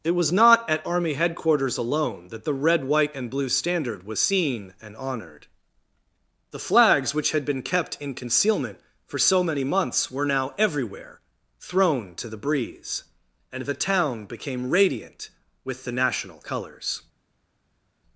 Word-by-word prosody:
It 165 Hz, -, +1 dB
was 175 Hz, -3 st, +2 dB
not 230 Hz, +4 st, +7 dB
at 155 Hz, 0 st, 0 dB
army 175 Hz, -3 st, 0 dB
headquarters 155 Hz, -4 st, +1 dB
alone 120 Hz, -, -2 dB
that 110 Hz, +1 st, -11 dB
the 145 Hz, -, -1 dB
red 155 Hz, +1 st, +2 dB
white 150 Hz, +1 st, +2 dB
and 125 Hz, -3 st, -6 dB
blue 135 Hz, +1 st, -2 dB
standard 130 Hz, -, -1 dB
was 110 Hz, +2 st, -5 dB
seen 130 Hz, -, +1 dB
and 105 Hz, -1 st, -14 dB
honored. 110 Hz, -, -8 dB, 1.1 s
The -, -, -9 dB
flags 145 Hz, -, +5 dB
which 150 Hz, 0 st, +1 dB
had 150 Hz, -3 st, 0 dB
been 135 Hz, -3 st, -2 dB
kept 180 Hz, -1 st, -1 dB
in 140 Hz, -2 st, -6 dB
concealment 130 Hz, -, +1 dB, 0.3 s
for -, -, -6 dB
so 185 Hz, -1 st, +5 dB
many 150 Hz, -6 st, -1 dB
months 185 Hz, +1 st, +1 dB
were 140 Hz, +3 st, -2 dB
now 135 Hz, -1 st, 0 dB
everywhere 145 Hz, -, -2 dB, 0.4 s
thrown 145 Hz, -, 0 dB
to 115 Hz, -, -7 dB
the 110 Hz, -, -9 dB
breeze, 140 Hz, +2 st, -3 dB, 0.5 s
and 130 Hz, 0 st, -7 dB
the 140 Hz, -, -2 dB
town 155 Hz, -, 0 dB
became 125 Hz, +3 st, -6 dB
radiant 180 Hz, -, +1 dB, 0.4 s
with 130 Hz, 0 st, -7 dB
the 125 Hz, -, -6 dB
national 125 Hz, +1 st, -1 dB
colors. -, -, -6 dB
140 Hz, 150 wpm, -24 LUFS, 125-165 Hz, 1.1 s, not